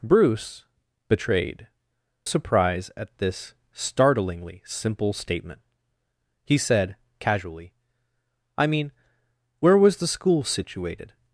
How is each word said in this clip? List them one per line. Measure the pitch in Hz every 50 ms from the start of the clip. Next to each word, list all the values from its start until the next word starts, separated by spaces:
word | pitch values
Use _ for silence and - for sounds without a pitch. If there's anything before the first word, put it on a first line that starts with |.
| -
Bruce | 113 175 226 208 131 110 107 - - - - _ _ _ _ _ _ _ _ _
betrayed | _ 110 - - - 101 90 - - - - - _ _ _ _ _ _ _ _ _ _ _ _
surprise | - - 165 - - 117 101 90 90 90 90 92 - -
at | - 107 - _ _
this | 101 92 - - - - _ _ _ _
startlingly | _ - - - _ - 131 139 139 113 95 90 87 85 87 87 87 92 _
simple | - - - - 110 107 - 107 104
statement. | 101 - - - 87 82 - 82 76 _ _ _ _ _ _ _ _ _ _ _ _ _ _ _ _ _ _
He | - 143 139
said | - - 123 104 95 95 101 _ _ _ _ _
casually: | - 113 104 101 92 87 80 82 85 87 _ _ _ _ _ _ _ _ _ _ _ _ _ _ _ _ _ -
"I | 147
mean | 151 156 151 147 147 _ _ _ _ _ _ _ _ _ _ _ _ _ _
where | - 170 190 202
was | 196 202 180 -
the | 175 165
school | - - - 190 175 156
situated?" | 135 - - - - - - 98 90 85 82 - - - _ _ _ _